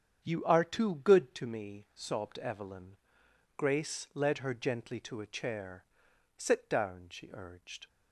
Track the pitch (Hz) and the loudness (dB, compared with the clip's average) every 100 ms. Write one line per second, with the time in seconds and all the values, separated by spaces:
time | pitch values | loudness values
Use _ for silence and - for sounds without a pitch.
0 | _ _ - 165 - 165 170 - 226 156 | _ _ -4 -2 6 4 4 0 0 0
1 | 165 190 135 - 127 113 101 101 - - | 8 8 8 -10 -8 -6 -8 -12 -18 -16
2 | - 117 104 - 127 104 98 95 92 98 | -4 -4 -4 -6 -8 -6 -10 -12 -16 -20
3 | _ _ _ _ _ - 143 143 151 - | _ _ _ _ _ -2 0 0 -2 -10
4 | - 143 143 131 135 120 143 120 - 120 | -10 0 0 0 -4 -2 -2 -2 -6 -10
5 | - 120 104 - 131 110 95 90 _ _ | -8 -10 -8 -6 -6 -6 -8 -12 _ _
6 | _ _ _ _ - 247 _ 135 98 90 | _ _ _ _ 0 0 _ 0 0 -6
7 | 90 - - - 90 90 - - - _ | -16 -18 -14 -14 -14 -16 -16 -18 -18 _
8 | _ | _